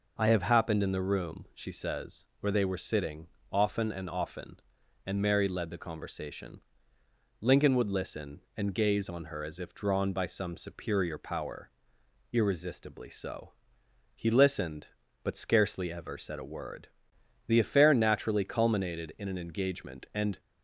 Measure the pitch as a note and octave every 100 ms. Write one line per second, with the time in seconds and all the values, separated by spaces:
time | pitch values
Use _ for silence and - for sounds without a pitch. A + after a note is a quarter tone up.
0 | _ - A2 A2 - A#2+ A2+ G#2 G2 F#2+
1 | F#2+ G2 E2+ - - - - E2 E2+ D2
2 | - - _ _ G2+ G2+ F#2+ F#2 - A2
3 | E2+ D2+ - _ _ G2 G#2 - A2 F#2+
4 | F#2 F2 F2 - - - _ _ _ _
5 | - G2 G#2 G#2 G2 F2+ E2+ E2 F2+ E2
6 | E2+ - D2+ - A#1 - _ _ _ _
7 | _ _ _ _ A2+ C#3 C#3+ B2+ G#2+ G2
8 | F#2 D#2 D2 D2 _ - G2+ F#2 G#2+ G2+
9 | G2 F2 E2 D#2 D2+ E2 F2+ - G#2 F#2+
10 | G2 F#2+ F2+ - F2+ F2 - - - G2+
11 | F2+ D2+ - E2+ D2+ - - _ _ _
12 | _ _ _ A#2+ G#2 F2 F2 - - C#2
13 | B1 - C#2 - - _ _ _ _ _
14 | _ _ A2+ A#2 C#3 - E2+ D2+ - _
15 | _ _ - - - A2 G2+ - F2+ E2+
16 | D#2 C#2+ - C#2+ C2+ D2+ B1+ G1+ - _
17 | _ _ _ _ - A2+ G#2+ C#3+ D3+ C3
18 | A2 G#2+ - G#2 G2 - A#2 G#2 F#2 E2
19 | E2 - G2 F#2 E2+ F#2+ F#2+ F2+ C#2 C2+
20 | - G#2 G#2 G2 _ _